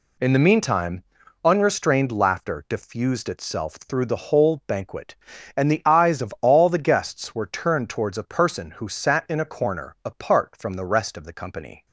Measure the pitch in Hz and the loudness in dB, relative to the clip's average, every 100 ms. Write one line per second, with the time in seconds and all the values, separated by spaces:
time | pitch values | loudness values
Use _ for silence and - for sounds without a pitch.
0 | _ _ 127 131 160 220 - 98 87 90 | _ _ 2 4 6 4 2 -2 -2 -8
1 | _ _ _ _ 165 196 202 196 160 135 | _ _ _ _ 2 2 2 0 0 2
2 | 135 107 95 90 - 76 - 104 - 117 | 0 2 2 0 -6 -8 -6 -8 -8 -4
3 | 127 127 - 92 - 98 78 - - 131 | -2 -2 -6 -8 -8 -6 -8 -10 -6 -4
4 | 120 110 - 147 156 156 - 98 95 - | -2 -4 0 4 4 0 -4 -6 -6 -12
5 | - - _ - - - 143 156 156 160 | -14 -20 _ -20 -8 -2 0 2 4 4
6 | 170 147 113 - 120 147 175 170 143 120 | 4 0 -6 0 4 6 4 2 2 2
7 | - - - 113 104 - 170 160 113 - | 0 -14 -12 -8 -8 -6 -2 -2 -4 -4
8 | 107 98 - - 175 - 80 - 107 - | -4 -6 -6 0 0 0 -14 -12 -10 -4
9 | 147 151 - 156 156 - 113 87 65 _ | 0 0 -2 -6 -6 -4 -4 -4 -10 _
10 | 113 _ - 151 - _ 107 92 92 110 | -14 _ 2 2 2 _ -8 -8 0 0
11 | 107 - 80 - 90 - 65 - _ | 0 -12 -16 -14 -12 -12 -14 -20 _